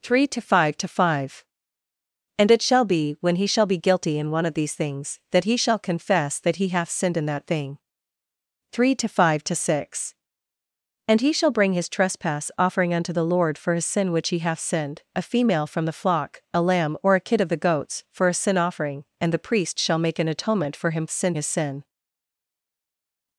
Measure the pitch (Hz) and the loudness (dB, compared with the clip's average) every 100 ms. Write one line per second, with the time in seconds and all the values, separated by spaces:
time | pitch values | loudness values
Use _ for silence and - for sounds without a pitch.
0 | - 247 285 240 - 190 156 - 185 - | 2 2 2 -2 2 4 4 0 -6 0
1 | 175 147 135 - _ _ _ _ _ _ | 2 0 -4 -12 _ _ _ _ _ _
2 | _ _ _ - 208 226 - 254 214 170 | _ _ _ 0 4 4 6 2 4 0
3 | 147 147 175 175 196 - 202 180 185 185 | 0 -2 0 0 0 2 2 2 2 2
4 | 175 151 151 160 165 156 151 - 151 139 | 0 -2 -2 0 0 -2 -4 -4 -6 -6
5 | 143 - _ 180 180 240 - 214 - 170 | -10 -14 _ 0 2 0 0 0 -2 -4
6 | - 185 143 - 175 165 190 175 170 - | 0 0 2 -2 -2 0 -2 -2 -4 -2
7 | 185 170 151 143 - 160 139 139 _ _ | -2 0 -2 -6 -4 -4 -4 -12 _ _
8 | _ _ _ _ _ _ _ - 254 262 | _ _ _ _ _ _ _ 0 2 2
9 | 220 - 170 156 - 170 - 151 - - | -2 2 4 2 -2 -4 -2 -2 -4 -10
10 | - _ _ _ _ _ _ _ _ _ | -12 _ _ _ _ _ _ _ _ _
11 | - 220 269 311 320 226 196 180 170 - | 0 2 2 2 0 2 2 0 -4 -2
12 | 190 - 175 147 - - 180 196 175 170 | -2 0 -4 -4 -6 0 0 2 0 0
13 | 170 170 165 175 165 - - 170 - 208 | -2 -2 0 2 0 0 -2 -2 -2 -2
14 | 190 165 - 175 165 165 - 165 147 151 | 0 0 -2 -2 -2 -4 -4 -4 -4 -10
15 | _ - - 240 240 165 151 - 160 - | _ -8 -2 0 2 2 0 -2 -4 -2
16 | 196 165 139 - _ 175 175 180 151 151 | 0 0 -2 -12 _ 0 2 2 0 0
17 | 190 190 - 226 170 165 180 156 - - | 2 2 2 0 0 0 2 0 -2 -12
18 | _ - 180 175 - 185 175 - 151 139 | _ 0 0 2 0 0 0 -2 -6 -6
19 | - _ 170 170 - 226 160 - - 165 | -14 _ -2 -2 0 -2 0 -4 -2 0
20 | 165 160 160 156 - 214 147 - 170 165 | 0 -2 -4 -2 -2 -2 -2 -4 -4 -2
21 | 160 - 185 156 147 - 147 139 - _ | -4 -2 -2 -2 -4 -4 -4 -8 -14 _
22 | _ _ _ _ _ _ _ _ _ _ | _ _ _ _ _ _ _ _ _ _
23 | _ _ _ | _ _ _